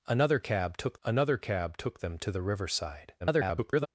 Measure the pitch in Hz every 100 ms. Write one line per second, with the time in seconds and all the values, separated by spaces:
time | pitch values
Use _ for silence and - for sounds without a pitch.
0 | - 123 147 143 - 104 90 - - -
1 | 117 117 143 127 - 95 85 - - -
2 | 87 82 - 92 92 101 90 - 80 73
3 | - _ 90 156 95 85 - 151 143